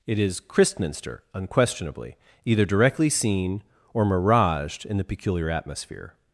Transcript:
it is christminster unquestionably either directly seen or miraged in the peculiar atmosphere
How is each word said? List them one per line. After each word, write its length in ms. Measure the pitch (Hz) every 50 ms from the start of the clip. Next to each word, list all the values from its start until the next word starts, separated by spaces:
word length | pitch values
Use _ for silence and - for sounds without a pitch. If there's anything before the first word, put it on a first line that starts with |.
| _
it 100 | - 113
is 220 | 104 104 95 87 -
christminster 840 | _ _ - - 196 - - - 95 76 73 - - 65 57 - _ _ -
unquestionably 840 | 98 95 - - 131 123 - - - 92 76 67 62 58 62 - _ _ _ _ _ _
either 200 | 120 113 104 104
directly 440 | 87 101 98 117 135 - - 156 151
seen 540 | - - - 110 101 95 92 92 95 104 - _ _ _ _ _ _
or 120 | 117 107
miraged 800 | 101 95 90 90 104 113 120 104 87 80 73 73 78 - - -
in 120 | - 107
the 60 | 98 92
peculiar 460 | - 101 - - 107 92 87 80 80
atmosphere 680 | 82 78 - - 71 - - _ - 50 50 - _ _ _ _